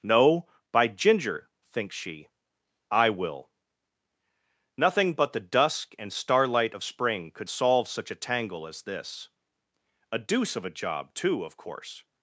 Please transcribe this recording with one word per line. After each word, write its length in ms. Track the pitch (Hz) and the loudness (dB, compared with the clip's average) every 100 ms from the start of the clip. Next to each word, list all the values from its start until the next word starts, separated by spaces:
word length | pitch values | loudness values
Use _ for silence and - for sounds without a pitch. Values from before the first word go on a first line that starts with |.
No, 440 | 107 113 139 170 - _ _ | 6 8 8 6 -2 _ _
by 160 | 117 120 | 2 2
ginger!" 600 | 101 202 220 123 78 _ _ _ | 2 4 4 0 -8 _ _ _
thinks 240 | 120 101 | -8 -6
she." 320 | - 92 78 76 _ _ _ _ _ _ | -10 -10 -12 -16 _ _ _ _ _ _
I 180 | 107 113 | 2 4
will!" 400 | 95 87 71 - _ _ _ _ _ _ _ _ _ _ _ _ - | 2 -4 -6 -14 _ _ _ _ _ _ _ _ _ _ _ _ 0
Nothing 360 | 175 202 190 | 2 2 0
but 200 | 156 143 | 2 -2
the 60 | 113 | -2
dusk 540 | 92 127 151 - - - | 0 2 2 0 -10 -12
and 160 | 104 | -10
starlight 640 | - - 131 131 120 113 | -10 0 2 4 2 0
of 120 | 104 | -4
spring 500 | - - 120 104 80 | -12 -4 -2 -2 -8
could 180 | - 107 | -12 -12
solve 400 | - 127 127 113 | 0 2 2 0
such 220 | - - | -8 -8
a 60 | 101 | -12
tangle 500 | - 123 110 85 80 | -6 -4 -4 -8 -12
as 160 | - | -12
this. 460 | - 92 - - - _ _ _ _ _ _ _ _ | -10 -10 -10 -16 -18 _ _ _ _ _ _ _ _
A 60 | 117 | -8
deuce 380 | 113 233 226 113 | -2 -2 0 -4
of 80 | |
a 60 | 92 | -8
job, 420 | - 95 76 69 | -6 -6 -6 -8
too, 300 | - 180 143 | -6 -4 -2
of 120 | 80 - | -6 -12
course 480 | 87 - - - _ _ | -14 -14 -16 -20 _ _